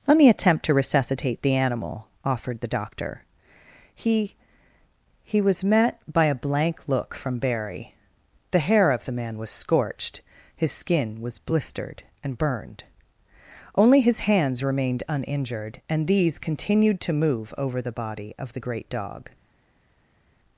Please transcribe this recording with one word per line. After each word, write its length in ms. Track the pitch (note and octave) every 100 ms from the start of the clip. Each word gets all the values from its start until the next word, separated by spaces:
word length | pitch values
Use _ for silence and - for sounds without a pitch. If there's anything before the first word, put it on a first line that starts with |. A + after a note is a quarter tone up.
| -
"Let 100 | D#4
me 120 | C#4
attempt 360 | - F#3+ D#3
to 80 | -
resuscitate 680 | C#3 C3+ C#3+ B2+ C3 C#3 A#2
the 100 | C#3
animal," 540 | C3 C3 A#2 E2+ A2 - _
offered 360 | C#3 B2 - A#2
the 60 | A2+
doctor. 560 | A#2+ G#2 - - - _ _ _ _ - - _
He 420 | - A3+ A3 G#3 _ _ _ _ _ _ _ _ _
He 180 | - G#3
was 220 | G3 F#3
met 360 | G3 A3 A#3+ - -
by 140 | E3
a 160 | D#3 C3+
blank 480 | C#3 C#3+ D#3+ D#3+ -
look 240 | C3 -
from 240 | - C3 B2
Barry. 560 | C3 A#2 G#2+ F2+ A2 _ _ _ _ _ _
The 160 | F3
hair 240 | D3 A3 F3
of 160 | B2
the 60 | -
man 260 | B2 A#2 A2
was 140 | A2
scorched, 720 | - - D#3+ G#2 - - - _ - -
his 160 | - D#3
skin 500 | - - E3+ A2 A2
was 160 | A#2+ -
blistered 640 | - D#3+ - - G#2+ - - _
and 160 | C#3+ A#2+
burned. 440 | D3+ B2 - G2+ - _ _ _ _ _ - - -
Only 260 | - A3+ C#4
his 200 | A#3 A3+
hands 420 | - G#3 C#3 B2
remained 400 | C3+ C3+ C3 B2 -
uninjured, 760 | D3 - C#3+ B2 A2+ A2 - -
and 200 | D#3 D#3
these 320 | G3 E3+ -
continued 600 | - D3+ - G#3 G#3+ F#3+
to 120 | -
move 400 | D3+ D#3 A#2 A2
over 240 | - C3+ B2+
the 120 | A#2+
body 420 | A2+ A2+ G#2+ G#2 -
of 140 | B2+
the 60 | B2+
great 300 | B2 A2+ -
dog. 420 | A#2 G2 - - _ _ _ _ _ _ _ _ _ _ _ _